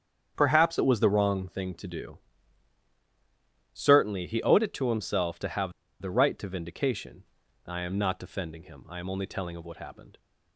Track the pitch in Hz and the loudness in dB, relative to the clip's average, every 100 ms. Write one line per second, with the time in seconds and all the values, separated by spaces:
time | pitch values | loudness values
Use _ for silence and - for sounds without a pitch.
0 | _ _ _ - 143 151 165 - 131 113 | _ _ _ 2 4 6 4 4 4 6
1 | 107 104 101 98 95 - 92 90 90 85 | 6 4 2 0 -4 -6 -6 -6 -8 -8
2 | 60 87 _ _ _ _ _ _ _ _ | -10 -14 _ _ _ _ _ _ _ _
3 | _ _ _ _ _ _ _ - - 143 | _ _ _ _ _ _ _ -2 6 6
4 | 104 98 85 113 117 185 220 - 127 110 | 6 -4 -2 -2 4 4 2 -2 -2 -2
5 | - 98 87 - 98 - 95 - _ _ | -2 -2 -2 -4 -6 -4 -6 -8 _ _
6 | 92 98 139 - 98 90 85 - 135 113 | -4 0 0 0 -6 -6 -8 -2 -2 -2
7 | - - - _ _ _ - 87 87 98 | -10 -18 -20 _ _ _ -8 -6 -2 0
8 | 101 92 92 - 85 80 - 73 78 87 | 0 -2 -6 -6 -6 -10 -14 -16 -12 -8
9 | 90 95 95 - 90 85 82 82 76 - | -4 -4 -4 -4 -6 -8 -10 -10 -12 -14
10 | 55 - _ _ _ | -20 -20 _ _ _